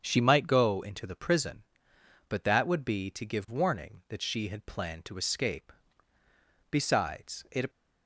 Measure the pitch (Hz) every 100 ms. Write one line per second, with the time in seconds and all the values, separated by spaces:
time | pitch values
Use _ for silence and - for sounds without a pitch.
0 | - 123 120 147 165 131 117 95 101 98
1 | 95 90 - 170 95 - - _ _ _
2 | _ _ _ 107 - 110 127 175 123 104
3 | 95 - 107 107 98 120 185 - 135 92
4 | _ 107 - 117 104 104 - - 87 80
5 | - 95 - - 123 - - _ _ _
6 | _ _ _ _ _ _ _ 143 - 120
7 | 82 - - - - 127 127 _ _ _